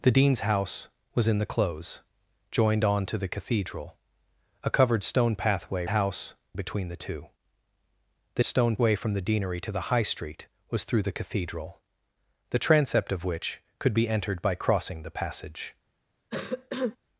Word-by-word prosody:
The 130 - +7
Dean's 135 +1 +6
house 100 -2 0 0.2
was 115 -2 +3
in 110 -2 +3
the 105 - 0
Close, 85 -8 -2 0.5
joined 110 -1 +3
on 100 -1 +2
to 110 +3 -2
the 95 - -3
Cathedral, 100 +1 -4 0.7
a - - -1
covered 120 -6 +4
stone 120 +1 +4
pathway 95 -3 -1
house 100 0 0 0.2
between 95 -4 -4
the 85 - -8
two. - - -6 1.1
The - - +4
stone 120 -3 +4
way 115 -3 +4
from 105 0 -2
the 100 - -1
Deanery 95 -3 -1
to 105 - -5
the 95 -3 -4
High 120 -2 +3
Street 75 -6 -2 0.2
was - - +2
through 110 - +1
the 100 -2 -4
Cathedral, 90 -5 -5 0.7
the - - +1
transept 145 -10 +5
of 90 -3 -3
which 85 -3 -3 0.2
could - - +2
be 115 +1 +3
entered 100 -4 -1
by - - +1
crossing 80 -4 +1
the 80 - -10
passage. - - -3
105 Hz, 155 wpm, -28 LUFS, 95-115 Hz, 1.1 s, The